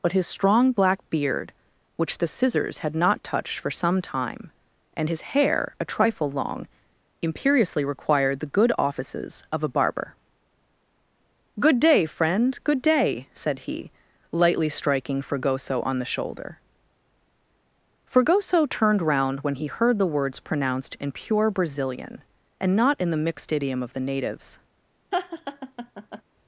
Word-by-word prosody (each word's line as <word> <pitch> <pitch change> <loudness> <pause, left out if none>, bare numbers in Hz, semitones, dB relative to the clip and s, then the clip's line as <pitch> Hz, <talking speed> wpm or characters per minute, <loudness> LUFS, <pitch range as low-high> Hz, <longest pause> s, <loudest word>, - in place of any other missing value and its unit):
But 175 - 0
his 185 -2 +2
strong 225 +6 +4
black 195 -4 +2
beard, 145 -4 -2 0.4
which 165 - -1
the 170 - 0
scissors 255 +9 -1
had 155 -2 -4
not 170 +2 +2
touched - - -3
for - - -4
some 180 +1 +1
time, 130 -8 -6 0.4
and 155 0 -2
his 165 -1 -3
hair, 285 0 +1
a - - -2
trifle 215 -10 +1
long, 135 -1 -5 0.5
imperiously 175 - +2
required 140 -1 +1
the 155 - -5
good 215 - +3
offices 140 0 -4
of - - -2
a - - +1
barber. - - -1 1.4
"Good 295 -5 +5
day, 310 - +6
friend, 190 +11 +1
good 295 -4 +1
day!" 315 0 +2
said - - -3
he, - - -8 0.4
lightly 170 -2 +3
striking 135 -2 -1
Fragoso 135 -2 -2
on 130 -1 -2
the 125 - -3
shoulder. - - -6 1.4
Fragoso 335 +4 +4
turned 215 -6 +2
round 135 -3 +1
when 145 -2 -2
he 150 +2 -5
heard 235 +5 +1
the 180 -6 +1
words 140 -2 -1
pronounced 135 -3 -3
in 140 0 -6
pure 215 +7 0
Brazilian, 140 -9 -4 0.4
and 190 0 +2
not 270 +6 +3
in 170 -2 0
the 155 -1 0
mixed 165 -1 -4
idiom 135 -4 -1
of 125 - -10
the 130 - -5
natives. 135 +1 -5
160 Hz, 140 wpm, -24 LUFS, 140-215 Hz, 1.4 s, day